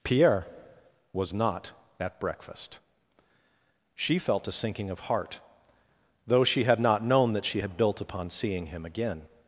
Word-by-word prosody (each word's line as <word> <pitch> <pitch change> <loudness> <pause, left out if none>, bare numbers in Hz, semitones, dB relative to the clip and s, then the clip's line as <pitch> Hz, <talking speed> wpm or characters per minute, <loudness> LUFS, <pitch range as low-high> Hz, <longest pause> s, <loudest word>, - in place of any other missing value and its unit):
Pierre 125 - +5 0.7
was 95 -1 -3
not 110 -1 -1 0.3
at - - -6
breakfast, - - -7 1.2
she 155 - +2
felt 170 - 0
a - - -4
sinking 105 -3 -3
of 90 - -7
heart, - - -3 0.9
though 125 +2 +6
she 125 0 +4
had 120 -2 +5
not 115 -2 +4
known 125 -2 +5
that 100 -1 -2
she 105 - 0
had 100 -3 -6
built 105 -3 +2
upon 90 -3 -7
seeing 90 -1 -2
him 85 -1 -11
again. 85 -1 -5
105 Hz, 150 wpm, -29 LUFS, 95-120 Hz, 1.2 s, though